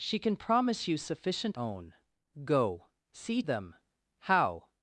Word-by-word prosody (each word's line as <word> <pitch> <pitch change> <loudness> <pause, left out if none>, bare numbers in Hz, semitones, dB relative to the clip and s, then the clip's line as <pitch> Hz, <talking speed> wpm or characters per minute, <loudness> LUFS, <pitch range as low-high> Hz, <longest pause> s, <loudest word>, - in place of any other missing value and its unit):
She 220 - 0
can 210 +1 +1
promise 230 +1 +2
you 165 -2 +1
sufficient 185 - -3
own. 100 -8 -7 0.5
Go! 135 - +2 0.3
See 235 +2 -2
them!" 105 - -4 0.4
"How? - - +2
165 Hz, 125 wpm, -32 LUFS, -, 0.5 s, promise